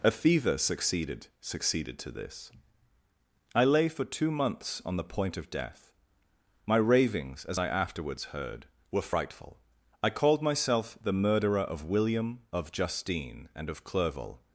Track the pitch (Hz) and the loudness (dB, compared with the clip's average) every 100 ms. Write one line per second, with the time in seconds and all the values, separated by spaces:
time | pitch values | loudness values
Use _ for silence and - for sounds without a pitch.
0 | - - 156 170 117 67 - 87 - 90 | 4 4 4 4 4 0 0 0 -2 -2
1 | 73 64 - _ - 85 - 82 71 62 | -2 -6 -12 _ -10 -4 -2 -2 -4 -10
2 | - 58 50 - - - _ _ _ _ | -10 -10 -10 -12 -18 -20 _ _ _ _
3 | _ _ _ _ _ 120 131 151 160 - | _ _ _ _ _ 4 6 6 2 -2
4 | 131 - 156 151 131 - - - - 90 | -6 0 0 2 0 -2 -8 -8 -4 -4
5 | 82 - 95 87 78 73 60 - _ _ | -2 -2 -2 -4 -6 -6 -6 -12 _ _
6 | _ _ _ _ _ _ - 113 110 127 | _ _ _ _ _ _ 2 4 6 6
7 | 127 104 67 67 - 90 90 92 92 101 | 4 0 -6 -10 -6 -2 0 -2 -2 -4
8 | 76 65 - 73 64 57 - _ _ 98 | -6 -8 -8 -8 -8 -10 -16 _ _ -4
9 | - 85 76 - - - _ _ _ _ | 0 -2 -2 -10 -18 -20 _ _ _ _
10 | 110 - 147 151 151 147 - 117 104 - | -2 4 4 4 2 0 2 0 0 -4
11 | 104 95 101 107 104 101 95 80 78 104 | 0 2 4 4 4 2 0 -4 0 2
12 | 110 113 113 120 _ 87 82 - 90 - | 2 0 -2 -8 _ -6 -4 -4 -2 -2
13 | - 85 64 57 67 - 78 78 - 95 | -4 -4 -4 -14 -16 -10 -8 -8 -4 0
14 | 82 71 55 52 _ | 0 -2 -10 -12 _